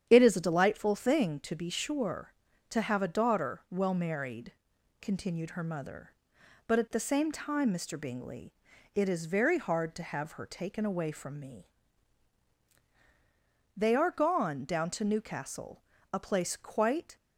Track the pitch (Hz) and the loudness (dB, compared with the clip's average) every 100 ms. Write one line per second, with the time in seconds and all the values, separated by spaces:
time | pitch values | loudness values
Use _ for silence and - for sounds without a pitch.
0 | _ 240 247 185 170 165 196 - 214 202 | _ 10 10 6 2 4 4 4 -2 0
1 | 247 311 185 147 - 160 175 - - 294 | 2 2 2 -2 -8 -8 -6 -6 -4 -2
2 | 202 - - _ _ _ _ 226 202 202 | -2 -4 -12 _ _ _ _ -2 0 0
3 | 190 214 240 202 131 - _ 180 190 180 | 0 2 2 2 0 -6 _ -2 0 0
4 | 170 151 131 113 - _ _ _ _ _ | -2 -4 -6 -8 -14 _ _ _ _ _
5 | - 190 190 165 160 - 165 156 - - | -4 -4 -2 -4 -6 -6 -6 -6 -10 -14
6 | - _ _ _ - - - 226 226 226 | -18 _ _ _ -20 -20 0 0 2 -4
7 | - 285 311 - - 294 262 175 - 151 | 0 0 0 -4 -4 0 0 0 -6 -8
8 | 147 123 - 123 - _ _ - _ - | -8 -8 -10 -12 -16 _ _ -20 _ 0
9 | 196 170 165 196 262 359 220 165 165 - | 0 0 -2 2 2 2 0 -2 -2 -8
10 | 165 147 151 - - - 175 - 214 175 | -8 -6 -6 -10 -14 -10 -8 -4 -2 -2
11 | 156 151 147 147 135 113 - _ _ _ | -4 -6 -12 -12 -14 -18 -20 _ _ _
12 | _ _ _ _ _ _ _ _ _ _ | _ _ _ _ _ _ _ _ _ _
13 | _ _ _ _ _ _ _ - 220 247 | _ _ _ _ _ _ _ -2 2 4
14 | 339 - 302 359 190 143 139 170 170 - | 2 2 2 2 0 -4 -4 -2 -2 -2
15 | 208 214 - 135 135 - - - _ _ | 0 0 -2 -10 -8 -12 -12 -16 _ _
16 | _ 196 - 196 175 - - - 220 302 | _ -8 -2 -2 0 -6 -6 0 2 0
17 | - - _ | -6 -20 _